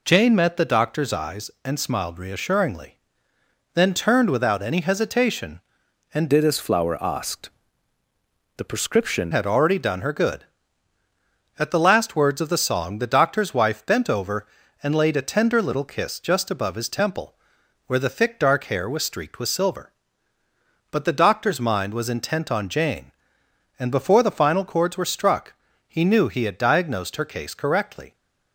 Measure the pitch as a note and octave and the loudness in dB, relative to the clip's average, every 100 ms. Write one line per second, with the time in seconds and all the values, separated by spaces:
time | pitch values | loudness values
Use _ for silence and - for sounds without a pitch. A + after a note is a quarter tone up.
0 | - F3 A#3+ G#3+ E3+ F3 D#3 A2+ A#2 - | 6 6 6 4 2 0 2 2 2 -2
1 | C#3 F2+ D#2 G2 - _ C3 C#3+ - A2+ | -2 -4 -6 -10 -14 _ -6 -6 -2 -2
2 | F2 E2+ F#2+ G2 - G3 F3 E2 C#2+ _ | -4 -8 -8 -8 -2 0 0 -4 -14 _
3 | _ _ _ _ _ _ _ - F#3+ F3+ | _ _ _ _ _ _ _ 2 2 2
4 | - B3+ A3+ B2+ A#2 G2+ G2+ F3 D#3 G3 | 2 4 4 2 2 2 0 -2 0 -2
5 | A3 B3 B3 - D#2+ D#2 _ _ _ _ | 0 0 0 -2 -10 -12 _ _ _ _
6 | _ D3+ D#3 D3 D3+ - - F2+ E2+ E2 | _ -2 4 4 4 0 0 0 0 -2
7 | F#2 D2 - - - _ _ _ _ _ | -4 -4 -8 -10 -14 _ _ _ _ _
8 | _ _ _ _ _ - - A2 - A3 | _ _ _ _ _ -12 -8 -6 0 0
9 | - - E2+ A2+ G2 A2+ D#3 F#3+ A2+ F#2 | 0 -4 -2 -2 0 2 2 0 -2 -4
10 | B2+ D3+ C3 C#2+ _ _ _ _ _ _ | -6 -2 -2 -2 _ _ _ _ _ _
11 | _ _ _ _ _ - D3+ E3 E3+ A3 | _ _ _ _ _ -6 -2 2 4 4
12 | A3 D#3 C#3+ C#3 D#3 F3 - F#2+ E2 G#2 | 2 0 0 0 -4 -2 0 -2 -2 -6
13 | A2+ C3+ D#3+ - G3+ B2+ A2 A2 - A#3+ | 0 2 2 0 -2 2 0 0 -2 0
14 | A#3+ G#2+ F#2 G#2 - _ _ _ D3 D#3 | 2 -2 -2 -6 -8 _ _ _ -2 0
15 | D#3+ C#3+ - G#3 A3+ A#3 E3+ A#2+ C#3 - | 2 0 -2 0 2 2 0 -4 -4 -6
16 | F2 - - F#3+ - C3+ G#2 F2+ - - | -6 -6 -2 -2 -2 -4 -4 -4 -6 -2
17 | G3+ F#3 D#2 _ _ _ _ _ _ B2+ | -4 -4 -12 _ _ _ _ _ _ -2
18 | C3 - A#3 - C#3 C#3 - G2 F#2+ D3+ | -2 0 -2 2 2 2 0 -4 -2 -4
19 | - - D#2 - A#2+ - F#3+ B2 - _ | -6 -6 -12 -8 -6 -2 -2 -4 -18 _
20 | _ _ _ _ _ _ _ _ _ D3+ | _ _ _ _ _ _ _ _ _ -4
21 | D#3 D3 F3 G#3+ A3 D3 A#2 G#2 G2 A2+ | -2 4 2 4 -2 -2 0 0 -2 -4
22 | A#2 A#2+ - D#3 D#3 A2 G2 D3 D#3+ E2 | -4 -4 -4 -4 -2 -4 -2 -2 -2 -4
23 | B1+ _ _ _ _ _ _ _ B2 C3 | -10 _ _ _ _ _ _ _ -2 -2
24 | - G#3+ A3+ - D3 F3 F#3 E3 F3 F3+ | 4 4 4 2 0 2 -2 -2 -2 -2
25 | F3 - G3 D#3 - _ _ _ _ D#3+ | -6 0 0 0 -4 _ _ _ _ 0
26 | F3 A3 C3+ B2 G#2+ F#2 A#2+ D#3 E3+ G2+ | 2 4 2 0 -4 0 2 2 0 -4
27 | F2 - D3+ F2 D2 - C#3+ F3 - - | -6 -8 -8 -8 -10 -6 -2 -2 -4 -14
28 | C2+ _ _ _ _ | -20 _ _ _ _